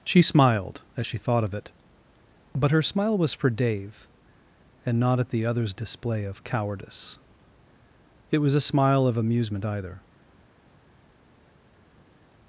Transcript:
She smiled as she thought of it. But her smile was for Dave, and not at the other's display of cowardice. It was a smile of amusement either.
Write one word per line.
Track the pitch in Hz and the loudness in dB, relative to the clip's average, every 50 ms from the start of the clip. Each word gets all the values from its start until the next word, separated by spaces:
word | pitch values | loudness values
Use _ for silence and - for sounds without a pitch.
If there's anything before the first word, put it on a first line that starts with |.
| _ | _
She | - - 180 | 4 4 6
smiled | 165 - - 151 135 127 113 104 92 87 87 - - _ _ | 6 6 6 6 6 6 4 0 -2 -6 -12 -14 -20 _ _
as | - 117 | -8 -6
she | - - | -6 -6
thought | 107 - - 120 120 107 | -6 -2 0 0 0 0
of | 98 98 | -2 -6
it. | 104 - - - _ _ _ _ _ _ _ _ _ _ _ _ _ _ _ _ | -8 -10 -14 -20 _ _ _ _ _ _ _ _ _ _ _ _ _ _ _ _
But | 127 139 139 | -2 0 2
her | 151 160 | 2 2
smile | 147 - - 196 202 220 220 | 0 0 -2 -2 0 0 0
was | 196 170 143 - | 0 0 -2 -2
for | - - 131 | 0 0 0
Dave, | 113 107 127 117 110 98 98 104 - - - _ _ _ _ - _ _ _ _ _ _ _ - _ _ - | 0 2 0 -2 -2 -4 -8 -12 -16 -20 -20 _ _ _ _ -20 _ _ _ _ _ _ _ -20 _ _ -4
and | 123 117 | -2 0
not | 117 123 127 127 123 | 2 2 2 2 0
at | 123 - | 0 -2
the | - 113 110 | -2 -2 0
other's | 117 117 120 117 104 95 | 0 0 -2 -2 -4 -4
display | - 110 - - - - 117 113 107 101 | -8 -8 -8 -8 -6 -4 -4 -4 -2 -4
of | 98 95 - - | -6 -10 -12 -8
cowardice. | - - 113 104 104 101 98 - - - - - - - - - - - _ - - - - - _ _ _ - _ _ _ _ _ _ _ _ _ | -4 -4 -2 -2 -4 -6 -8 -10 -14 -14 -14 -14 -14 -16 -18 -20 -20 -20 _ -20 -20 -20 -20 -20 _ _ _ -20 _ _ _ _ _ _ _ _ _
It | - 151 | -2 0
was | 147 143 139 | 2 2 2
a | 147 | 2
smile | - - - 143 135 135 135 135 131 | 0 0 2 2 4 4 4 4 2
of | 127 110 | 2 2
amusement | 117 110 113 117 120 117 107 107 98 101 | 0 0 0 0 0 0 -2 -4 -4 -4
either. | 107 104 104 92 87 92 95 - _ _ _ - _ _ - _ _ _ _ _ _ _ - _ _ _ - _ _ _ _ _ _ _ _ _ _ _ _ _ _ _ _ _ _ _ - - _ _ _ _ _ _ _ - | -4 -4 -4 -6 -10 -12 -16 -20 _ _ _ -20 _ _ -20 _ _ _ _ _ _ _ -20 _ _ _ -20 _ _ _ _ _ _ _ _ _ _ _ _ _ _ _ _ _ _ _ -20 -20 _ _ _ _ _ _ _ -20